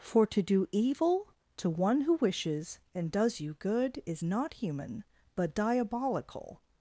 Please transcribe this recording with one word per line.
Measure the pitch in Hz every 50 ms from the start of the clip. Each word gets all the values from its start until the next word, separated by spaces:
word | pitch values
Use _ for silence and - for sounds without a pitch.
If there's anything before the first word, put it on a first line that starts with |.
| -
For | - - 226 214
to | 208 - 214
do | 180 - 196 190 190 -
evil | - 208 226 262 285 - 330 339 359 381 415 - _ _ _ _ _
to | - - 180
one | 160 165 180 202 240 302
who | 277 311 339
wishes | 320 262 226 180 - - 165 151 151 160 - - - _ _ _
and | 185 170 160
does | - 202 220 233 - -
you | 151 151 151 _
good | - 185 214 240 254 269 254 294 -
is | - 165 156
not | 165 165 190 226 285 320
human, | - - 233 175 147 139 - - 107 - - _ _ _ _ _ _
but | - 175 165 -
diabolical. | 214 208 226 240 247 240 208 240 240 262 269 214 147 - - - - - - - - _ _ _ _